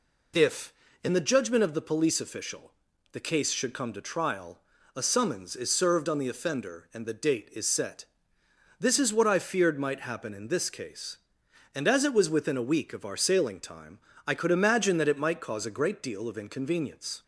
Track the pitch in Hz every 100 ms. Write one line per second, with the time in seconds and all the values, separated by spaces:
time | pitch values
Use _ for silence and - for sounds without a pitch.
0 | _ _ _ 170 147 - - _ _ _
1 | - 180 151 262 220 233 196 151 - 160
2 | 160 - 117 104 - - - _ _ _
3 | _ 123 - 160 - - 123 - 120 101
4 | - 170 156 101 87 - _ _ _ 135
5 | - - 220 101 90 - 120 - 180 175
6 | 151 147 131 - 175 139 98 85 _ 120
7 | 113 107 156 120 - 110 - - 113 -
8 | - _ _ _ _ _ _ _ 226 247
9 | 247 214 214 185 - 190 170 143 139 139
10 | 123 113 113 101 110 175 - - 85 -
11 | - - _ _ _ _ _ 139 151 269
12 | 285 226 170 156 151 131 120 160 117 107
13 | 104 95 - 190 131 92 - 82 78 98
14 | _ - - 139 170 175 208 233 202 170
15 | 147 139 156 165 - 110 110 104 160 208
16 | 135 95 117 110 104 131 135 170 127 82
17 | - -